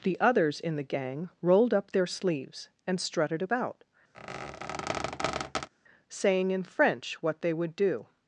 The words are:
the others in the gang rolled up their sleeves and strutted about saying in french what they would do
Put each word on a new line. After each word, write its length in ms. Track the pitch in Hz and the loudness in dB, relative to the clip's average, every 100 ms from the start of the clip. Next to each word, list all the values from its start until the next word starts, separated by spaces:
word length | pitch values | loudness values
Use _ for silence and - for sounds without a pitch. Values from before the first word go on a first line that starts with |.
the 160 | 196 170 | -2 2
others 400 | 220 240 156 - | 4 4 2 0
in 180 | 170 151 | -4 -4
the 60 | |
gang 460 | 139 139 131 139 180 _ | -4 -4 -4 -6 -10 _
rolled 320 | 170 190 240 | 6 6 6
up 160 | 202 - | 2 0
their 160 | 196 180 | 0 0
sleeves 640 | - 185 151 131 - - _ - | -2 -2 -2 -6 -16 -18 _ -4
and 120 | 185 | -4
strutted 440 | - - 147 160 | -2 -2 0 -2
about 420 | 185 247 156 - _ _ _ - - - 71 - - - - - - - - - - - - _ _ _ _ | -2 -2 -2 -8 _ _ _ -18 -14 -12 -12 -12 -10 -8 -6 -4 -6 -4 -4 -4 -6 -8 -10 _ _ _ _
saying 420 | - 202 185 190 | 0 2 4 2
in 140 | 190 | -2
french 580 | 180 - 277 127 - - | -4 2 4 2 -6 -2
what 180 | 160 151 | -2 0
they 120 | 170 | -2
would 240 | 160 170 160 | 0 -4 0
do 300 | 196 123 - _ | 0 0 -6 _